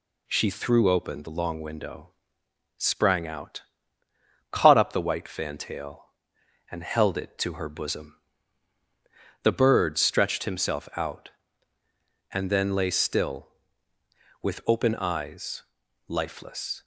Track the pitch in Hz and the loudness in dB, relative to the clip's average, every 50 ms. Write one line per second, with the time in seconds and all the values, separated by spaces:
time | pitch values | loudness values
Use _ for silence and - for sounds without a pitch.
0 | _ _ _ _ _ _ - - - 101 - - - - 120 120 110 92 92 90 | _ _ _ _ _ _ -2 0 0 0 -2 -4 0 4 4 6 6 6 4 2
1 | - 80 73 71 76 80 78 87 87 85 80 80 78 78 80 78 76 73 69 76 | 0 -4 -8 -6 -8 -8 -4 -2 -2 -2 -2 -4 -8 -8 -8 -8 -10 -10 -12 -12
2 | 80 - _ _ _ _ _ _ _ _ _ _ _ _ _ _ - - - _ | -16 -20 _ _ _ _ _ _ _ _ _ _ _ _ _ _ -4 -4 0 _
3 | 113 98 92 87 85 80 80 73 - - - - - _ _ _ _ _ _ _ | 4 4 4 2 0 -6 -8 -8 -10 -12 -16 -18 -18 _ _ _ _ _ _ _
4 | _ _ _ _ _ _ _ _ _ _ - - - 156 139 120 104 - - 92 | _ _ _ _ _ _ _ _ _ _ -4 6 8 8 8 8 4 2 0 -2
5 | 85 82 80 85 - - - - 80 76 73 73 - - 78 71 71 71 - - | 0 0 -2 -2 -4 -10 -8 -6 -6 -6 -6 -10 -10 -10 -8 -8 -8 -10 -12 -16
6 | - _ _ _ _ _ _ _ _ _ _ _ _ _ 92 87 87 - - 117 | -20 _ _ _ _ _ _ _ _ _ _ _ _ _ -10 -10 -8 -2 4 4
7 | 110 101 85 78 - - _ - - 87 80 80 82 76 76 82 78 73 - 78 | 4 4 4 -2 -8 -8 _ -6 -6 -6 -4 -6 -8 -8 -6 -6 -6 -6 -6 -8
8 | 76 76 _ _ _ _ _ _ _ _ _ _ _ _ _ _ _ _ _ _ | -10 -14 _ _ _ _ _ _ _ _ _ _ _ _ _ _ _ _ _ _
9 | _ _ _ - - - _ _ _ 113 92 - 131 135 131 110 90 80 78 - | _ _ _ -20 -20 -20 _ _ _ 0 4 4 4 6 6 6 4 2 0 0
10 | - - - - 101 95 - - - 104 95 87 - - 80 73 - - - - | -2 0 2 2 2 2 0 -4 -4 -6 -4 -4 -2 -2 -4 -4 -6 -8 -6 -4
11 | 82 78 - - _ - _ _ _ _ _ _ _ _ _ _ _ _ _ _ | -4 -4 -6 -10 _ -20 _ _ _ _ _ _ _ _ _ _ _ _ _ _
12 | _ _ _ _ _ _ - 98 95 92 101 98 98 101 98 98 95 92 - - | _ _ _ _ _ _ -4 -4 0 2 2 2 2 2 0 0 0 0 0 -2
13 | - - - 110 90 76 69 69 - _ _ _ _ _ _ _ _ _ _ _ | -2 0 0 0 0 0 -4 -8 -12 _ _ _ _ _ _ _ _ _ _ _
14 | _ _ _ _ _ _ _ _ - 98 90 - _ - 113 - - 113 107 - | _ _ _ _ _ _ _ _ -4 -4 -4 0 _ 0 2 2 2 0 0 0
15 | 95 90 87 80 73 73 80 - - - - - _ _ _ _ _ _ _ _ | -2 -2 -2 -2 -4 -8 -10 -12 -12 -12 -12 -14 _ _ _ _ _ _ _ _
16 | _ - 82 82 80 80 - - - - - - - - - - _ | _ -4 -2 -2 -2 -2 -6 -14 -16 -12 -12 -12 -10 -10 -12 -12 _